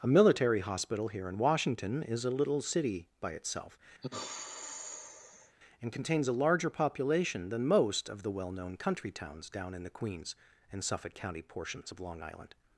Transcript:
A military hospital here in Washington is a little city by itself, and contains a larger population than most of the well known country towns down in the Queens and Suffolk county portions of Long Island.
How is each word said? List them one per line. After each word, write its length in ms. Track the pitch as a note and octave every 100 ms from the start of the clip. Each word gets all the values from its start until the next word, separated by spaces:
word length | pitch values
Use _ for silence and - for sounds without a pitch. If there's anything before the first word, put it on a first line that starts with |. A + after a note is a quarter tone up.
A 40 | B2
military 540 | D3+ G#3+ C#3 B2 A2
hospital 480 | G2 F#2 - G#2+ G#2+
here 200 | G2+ F#2
in 80 | G2
Washington 640 | B2+ D#3 D#3 A#2+ F#2+ C3+
is 240 | A2+ A#2
a 60 | B2
little 320 | C3 C#3+ C#3+
city 440 | - F3 C#3 F2+ - _
by 140 | F#2
itself, 440 | D#2 - - - - - - - - - - - - - - - - - - - - - _ - -
and 100 | A#2+
contains 360 | C#3 C3 D#3+ C3
a 60 |
larger 360 | A#2+ D3 F3 E3
population 800 | - D3 - C3+ D#3+ F3 G2+ F2+
than 180 | A2+ C3
most 440 | G3+ A#2 - -
of 120 | G#2
the 80 | G#2
well 220 | G2 F2+
known 240 | F#2 F#2 F#2
country 340 | G3 F#3 G#2
towns 380 | - D#2+ D#2 -
down 260 | G2+ F#2
in 80 | F#2
the 80 | F2
Queens 460 | - A2 E2+ D#2 - - _ _
and 140 | G2
Suffolk 300 | - G2 -
county 260 | - G2 D#2+
portions 540 | - F#2 E2 - -
of 80 | -
Long 240 | F2+ E2
Island. 340 | D#2+ E2+ - - _